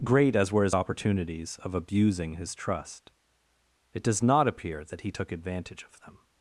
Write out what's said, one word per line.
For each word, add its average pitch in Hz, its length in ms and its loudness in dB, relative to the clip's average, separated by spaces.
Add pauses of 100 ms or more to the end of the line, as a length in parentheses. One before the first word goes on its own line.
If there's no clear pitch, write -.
Great 131 320 4
as 98 160 2
were 104 120 4
his 98 120 2
opportunities 90 840 -2
of 92 160 -8
abusing 90 600 2
his 87 200 -10
trust, - 560 -8 (800)
it - 100 -8
does 113 200 2
not 135 240 6
appear 78 380 -6
that - 160 -14
he 98 100 -6
took 92 240 -6
advantage 90 520 -8
of - 160 -20
them. - 180 -20 (220)